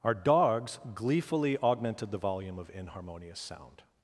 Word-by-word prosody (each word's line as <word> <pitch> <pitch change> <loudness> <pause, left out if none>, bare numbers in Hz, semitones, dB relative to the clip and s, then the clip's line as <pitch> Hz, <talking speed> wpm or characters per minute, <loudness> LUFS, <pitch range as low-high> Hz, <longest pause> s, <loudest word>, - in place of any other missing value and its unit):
Our 115 +1 +2
dogs 115 +4 +3 0.2
gleefully 145 +4 0
augmented 115 -2 -1
the 105 - -5
volume 95 -1 -5
of 90 -2 -13
inharmonious 90 -2 -14
sound. - - -14
110 Hz, 135 wpm, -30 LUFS, 95-120 Hz, 0.2 s, dogs